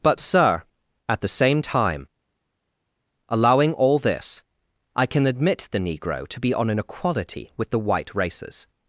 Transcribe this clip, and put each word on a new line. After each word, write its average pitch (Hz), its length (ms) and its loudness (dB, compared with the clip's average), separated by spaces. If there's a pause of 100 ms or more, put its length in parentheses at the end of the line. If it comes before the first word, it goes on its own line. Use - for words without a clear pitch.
But, 156 160 2
sir, 120 440 2 (440)
at 113 140 -2
the 101 60 -2
same 135 340 4
time, 87 460 -2 (1200)
allowing 127 440 4
all 139 260 2
this, - 440 -2 (520)
I 127 100 2
can 139 220 0
admit 135 440 -2
the 101 80 -2
negro 80 480 -4
to - 120 -10
be 123 140 0
on 113 160 0
an 107 100 0
equality - 760 -6
with 113 140 -4
the 117 80 0
white 98 360 -2
races. - 520 -4 (220)